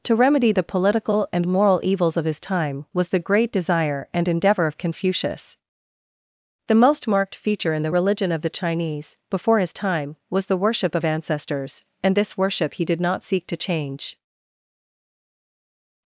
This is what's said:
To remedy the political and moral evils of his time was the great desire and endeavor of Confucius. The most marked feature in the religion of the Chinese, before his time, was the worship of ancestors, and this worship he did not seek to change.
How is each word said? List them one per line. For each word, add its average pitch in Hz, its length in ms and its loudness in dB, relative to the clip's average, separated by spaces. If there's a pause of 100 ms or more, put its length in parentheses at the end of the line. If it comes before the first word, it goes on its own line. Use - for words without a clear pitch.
To 226 120 2
remedy 247 360 4
the 185 120 2
political 208 680 0
and 175 160 0
moral 185 360 4
evils 180 340 0
of 156 80 -2
his 156 140 -2
time 151 520 -4
was 180 180 -2
the 185 100 0
great 208 320 0
desire 160 640 0
and 175 140 0
endeavor 180 380 2
of 151 140 -4
Confucius. - 800 -4 (1080)
The 220 100 2
most 262 320 4
marked 196 280 0
feature 202 400 -2
in 156 80 -2
the 156 80 -2
religion 185 420 0
of 156 100 -2
the 165 80 -2
Chinese, 165 680 -4 (120)
before 220 300 2
his 180 140 -2
time, 156 420 -4 (140)
was 190 160 0
the 190 120 0
worship 196 380 0
of 160 80 0
ancestors, 156 800 -2 (180)
and 190 140 2
this 208 220 0
worship 190 380 0
he 170 100 -2
did 170 160 0
not 180 220 -2
seek - 240 -2
to 180 100 -6
change. 147 600 -4 (1900)